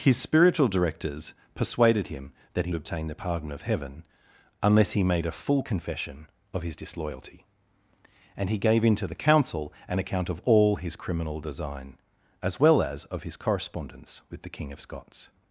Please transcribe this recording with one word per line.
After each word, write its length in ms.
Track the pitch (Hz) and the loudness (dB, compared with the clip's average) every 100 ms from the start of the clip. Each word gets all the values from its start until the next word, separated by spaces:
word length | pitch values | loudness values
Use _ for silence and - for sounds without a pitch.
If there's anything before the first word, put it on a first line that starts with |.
His 160 | 139 123 | 4 2
spiritual 500 | - 156 175 170 127 | 2 4 6 4 2
directors 680 | 95 87 - 76 73 80 - _ | 4 0 0 -6 -6 -10 -16 _
persuaded 540 | - - - 117 110 92 | -6 -4 4 4 4 -2
him, 260 | 69 67 _ _ | -8 -10 _ _
that 100 | - | -4
he 100 | 85 | -2
obtain 340 | 82 78 85 78 | -4 -4 -4 -4
the 120 | 76 | -6
pardon 300 | 90 85 76 | -4 -4 -4
of 120 | 73 | -8
Heaven, 440 | 110 101 69 73 - _ _ _ _ _ | -4 -4 -4 -12 -20 _ _ _ _ _
unless 300 | 104 107 101 | 4 6 4
he 100 | 107 | 2
made 240 | 92 87 80 | 2 2 -2
a 60 | |
full 320 | - - 143 | -6 -2 -2
confession 640 | 131 92 - 76 - 69 76 _ _ | 0 -4 -4 -8 -10 -12 -18 _ _
of 80 | 90 | -6
his 140 | 82 80 | -6 -8
disloyalty; 680 | 90 82 78 67 - - _ _ _ _ _ _ _ _ _ - | -10 -6 -6 -8 -16 -20 _ _ _ _ _ _ _ _ _ -6
and 140 | 98 | -4
he 180 | 107 110 | 0 2
gave 160 | 113 | 4
in 100 | 113 | 4
to 140 | 104 87 | 2 0
the 100 | 80 | -2
council 540 | - 156 131 80 76 - - | 4 4 2 -4 -8 -12 -4
an 100 | 92 | -4
account 300 | - 92 90 | -2 -2 -2
of 120 | 85 | -2
all 320 | - 110 104 101 | 4 6 6 2
his 180 | 87 | -4
criminal 460 | - - 85 80 78 | -8 -4 -4 -4 -6
design, 580 | 76 71 76 69 67 67 _ _ _ _ | -8 -6 -8 -8 -12 -18 _ _ _ _
as 200 | 98 - | -4 4
well 240 | 156 139 | 4 4
as 200 | 73 73 - | 2 -4 -8
of 180 | 87 | -8
his 120 | 80 - | -8 -4
correspondence 840 | - 98 - 87 71 65 78 - _ | -2 -2 -2 -8 -10 -12 -14 -14 _
with 120 | 80 | -14
the 120 | - | -12
king 180 | - 71 | -10 -10
of 80 | 69 | -10
Scots. 520 | - 69 - - - _ _ | -12 -14 -14 -14 -14 _ _